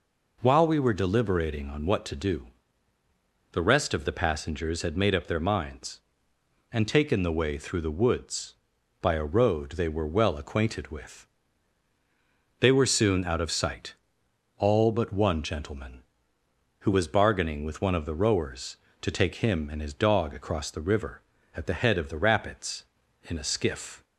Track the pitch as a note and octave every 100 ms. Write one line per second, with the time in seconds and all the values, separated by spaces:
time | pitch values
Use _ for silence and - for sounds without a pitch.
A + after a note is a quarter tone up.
0 | _ _ _ _ B2 D3 E3 D#3 B2+ F#2+
1 | F#2 A2 G#2 F2+ D#2+ D2 C#2 D2 D#2 G#2+
2 | - D2 F#2+ D2+ - _ _ _ _ _
3 | _ _ _ _ _ F2+ E2+ C#3+ - F2+
4 | D2+ - E2+ D#2 - D2+ D#2+ E2+ F2 D#2
5 | G2+ F#2 - E2+ E2+ G#2 C#2+ C2+ - -
6 | _ _ _ _ _ _ _ A#2 G#2 D3+
7 | D3 A2+ F2 D#2+ D#2 C#2+ - F#2 D#2 D2+
8 | A#2+ E2 - - - _ _ _ _ _
9 | F#2 D#2+ D2+ F#2+ B2 D#2 C#2+ E2 E2 D#2
10 | D2+ F2+ A2 D2+ - G#2+ A2 - - D2+
11 | - - _ _ _ _ _ _ _ _
12 | _ _ _ _ _ _ A#2+ C3+ B2 -
13 | G#2 F#2 F2+ E2 E2 - E2 - - -
14 | _ _ _ _ _ _ G2+ G#2+ A2+ A2
15 | A2+ F#2+ G#2 D#2+ D2 D#2 D2 C#2+ C2 B1+
16 | _ _ _ _ _ _ _ _ A2+ F#2+
17 | D#2+ G2+ G#2+ F#2+ E2 D2+ D2+ D2+ G2+ F2
18 | D#2+ D#2 A2 G2 D2 - - - _ _
19 | - - F#2 - A#2 F2 D2 D2+ D2+ -
20 | A2 G#2 D#2 D2 - D#2+ - - D#2+ G#2+
21 | D2 - _ _ _ - D2+ E2+ A#2+ F#2
22 | D2+ D#2 G#2 G#2+ - - - - _ _
23 | _ _ - E2 D2 - G#2+ - - -
24 | _